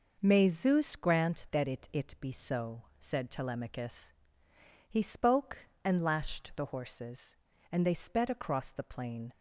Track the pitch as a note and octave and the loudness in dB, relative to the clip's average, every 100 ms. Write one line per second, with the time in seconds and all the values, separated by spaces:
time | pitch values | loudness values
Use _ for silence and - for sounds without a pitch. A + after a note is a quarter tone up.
0 | _ _ G3+ G3+ F#3+ E3 C4 D4 D4 - | _ _ 6 8 6 4 4 4 2 -2
1 | F3+ E3 E3 E3 - D3+ C#3+ C3 - D3+ | 2 4 2 -2 -2 0 0 -4 -4 -4
2 | - - C3+ B2+ - B2+ A2+ A2+ - _ | -4 -8 -8 -8 -4 -4 -4 -10 -16 _
3 | - C#3+ B2 - C3 A#2+ A#2 - A#2+ - | -4 -4 -4 -6 -4 -4 -6 -6 -8 -8
4 | - _ _ _ _ _ - _ _ A3+ | -14 _ _ _ _ _ -20 _ _ -2
5 | G#3 - A#3+ C4+ - - - _ F#3+ F3+ | -2 2 6 6 2 -18 -18 _ 0 2
6 | E3 D#3 - - - - C#3+ C3 A#2+ - | 2 0 -2 -8 -10 -8 -6 -6 -8 -10
7 | A#2+ B2+ - _ _ _ _ F3 F3 F3 | -10 -12 -14 _ _ _ _ 0 2 0
8 | - A#3 A#3+ B3 - C3+ - - - - | -2 -2 0 -4 -2 -2 -2 -10 -10 -8
9 | A#2+ A#2 A#2 _ | -8 -6 -10 _